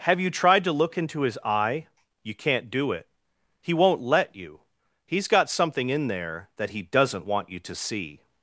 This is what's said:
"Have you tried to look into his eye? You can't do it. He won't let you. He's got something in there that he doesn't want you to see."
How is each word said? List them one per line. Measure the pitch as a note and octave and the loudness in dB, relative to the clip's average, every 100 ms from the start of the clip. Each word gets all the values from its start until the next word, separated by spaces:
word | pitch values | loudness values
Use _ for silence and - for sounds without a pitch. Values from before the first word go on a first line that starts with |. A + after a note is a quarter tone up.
"Have | - F3+ | 0 0
you | F#3 | 0
tried | - F3+ F#3+ | 2 4 6
to | F#3 | 4
look | D3 E3 - | 2 0 0
into | D#3+ D#3 | -4 0
his | C3+ G#2+ | -2 -2
eye? | A2 G#2+ G#2+ D3 - _ _ _ | -2 0 0 -2 -8 _ _ _
You | A2 | -14
can't | G#2 D3+ B2 A#2 | -4 0 0 -2
do | B2+ C#3+ | -4 -4
it. | E2+ - _ _ _ _ _ | -6 -10 _ _ _ _ _
He | - | -4
won't | E3 F#3 E3+ | 4 4 2
let | A#2+ D#3+ - | 2 2 0
you. | G2 E2 D2 _ _ _ _ | -8 -16 -18 _ _ _ _
He's | _ F3+ G3 | _ -6 2
got | G3+ - | 2 2
something | - E3 C#3+ B2+ | 0 0 0 -2
in | C#3+ C3+ | -2 -2
there | F#2 E2+ E2 G2 - | -4 -6 -10 -12 -8
that | G2+ | -6
he | G#2 | -6
doesn't | F2+ B2+ C3+ G2 | 0 2 2 0
want | F#2 G2+ F2+ | -2 -4 -4
you | F2+ | -14
to | - | -12
see." | E2+ - G#2+ D#2 D2 _ _ | -10 -8 -8 -8 -14 _ _